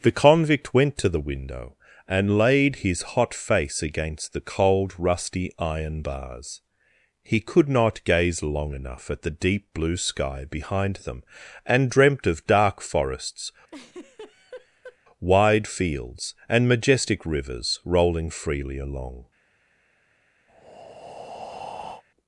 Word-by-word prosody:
The 115 Hz, -, +5 dB
convict 150 Hz, 0 st, +5 dB
went 135 Hz, +2 st, +4 dB
to 100 Hz, -, +1 dB
the 85 Hz, -3 st, -2 dB
window, 65 Hz, -3 st, -10 dB, 0.3 s
and 100 Hz, +2 st, +1 dB
laid 135 Hz, +5 st, +4 dB
his 90 Hz, -3 st, -2 dB
hot -, -, -1 dB
face -, -, -1 dB
against 80 Hz, 0 st, -6 dB
the -, -, -6 dB
cold 95 Hz, -1 st, +1 dB
rusty 90 Hz, +1 st, -2 dB
iron 80 Hz, -1 st, -5 dB
bars. 65 Hz, -4 st, -10 dB, 0.6 s
He 110 Hz, -1 st, -1 dB
could 165 Hz, -, +3 dB
not 115 Hz, -6 st, +1 dB
gaze 85 Hz, 0 st, +2 dB
long 75 Hz, -1 st, -5 dB
enough 65 Hz, -2 st, -12 dB
at -, -, -8 dB
the 85 Hz, -, -4 dB
deep 95 Hz, +6 st, -2 dB
blue 80 Hz, +2 st, -3 dB
sky 65 Hz, -6 st, -4 dB
behind 95 Hz, +6 st, -4 dB
them, -, -, -12 dB, 0.4 s
and 125 Hz, +1 st, +3 dB
dreamt 135 Hz, +1 st, +5 dB
of 85 Hz, -2 st, -2 dB
dark 100 Hz, -1 st, +4 dB
forests, 65 Hz, -1 st, -4 dB, 1.7 s
wide 105 Hz, +4 st, +4 dB
fields 75 Hz, -, -5 dB
and 120 Hz, +2 st, +4 dB
majestic 120 Hz, -5 st, +2 dB
rivers 70 Hz, -6 st, -3 dB
rolling 85 Hz, -2 st, +1 dB
freely 70 Hz, -3 st, -6 dB
along. 65 Hz, -3 st, -11 dB
85 Hz, 115 wpm, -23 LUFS, 75-105 Hz, 1.7 s, The